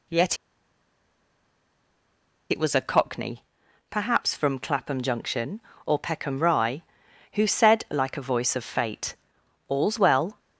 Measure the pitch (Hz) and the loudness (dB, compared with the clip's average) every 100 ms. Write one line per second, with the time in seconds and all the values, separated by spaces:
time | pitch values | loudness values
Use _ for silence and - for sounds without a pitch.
0 | _ 165 185 - _ _ _ _ _ _ | _ 0 0 -2 _ _ _ _ _ _
1 | _ _ _ _ _ _ _ _ _ _ | _ _ _ _ _ _ _ _ _ _
2 | _ _ _ _ _ - 151 135 - - | _ _ _ _ _ -4 0 -2 2 0
3 | - - 110 117 _ _ _ _ _ 214 | 0 -6 -8 -8 _ _ _ _ _ -6
4 | 202 240 - - 143 135 - 139 - 131 | -2 -2 -2 -2 -2 -2 -4 -4 -2 -4
5 | 139 120 - 123 120 214 - - - 151 | -2 -4 -4 -4 -4 -8 -14 -14 -2 -2
6 | - 156 151 135 170 143 113 139 _ _ | -2 -6 -4 0 2 2 0 -4 _ _
7 | _ - - - 214 - 214 220 - 147 | _ -20 -8 -2 0 4 6 6 2 -2
8 | 135 - 127 120 123 127 - - 117 - | -2 -4 -2 0 0 -4 -4 -2 -2 -4
9 | - - _ _ _ _ _ 139 175 220 | -10 -12 _ _ _ _ _ 0 0 4
10 | 180 135 180 - _ | 4 4 0 -8 _